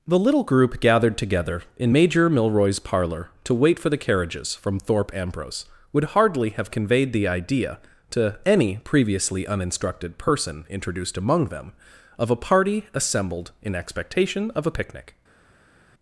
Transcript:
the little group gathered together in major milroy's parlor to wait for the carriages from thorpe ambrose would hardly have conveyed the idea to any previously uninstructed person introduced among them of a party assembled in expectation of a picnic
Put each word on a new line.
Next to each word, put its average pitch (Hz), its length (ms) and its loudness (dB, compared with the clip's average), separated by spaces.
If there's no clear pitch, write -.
the 175 100 2
little 262 260 4
group 127 360 4
gathered 117 360 4
together 87 460 -2
in 120 160 2
major 170 400 4
milroy's 107 480 2
parlor 87 520 -2
to - 100 -2
wait 151 280 4
for 165 100 -2
the 143 80 0
carriages 85 560 -2
from 98 240 -4
thorpe 104 340 0
ambrose 90 540 -8
would 147 120 2
hardly 160 460 0
have 107 200 -8
conveyed 123 420 0
the 104 140 0
idea 90 540 -2
to 107 360 -2
any 131 320 2
previously 98 680 0
uninstructed 90 680 -6
person 80 540 -2
introduced 90 460 -8
among 127 300 0
them 78 260 -12
of 117 140 -2
a 240 60 4
party 202 580 0
assembled 92 560 -4
in 101 140 -6
expectation 190 760 -4
of - 160 -2
a - 20 0
picnic - 480 -12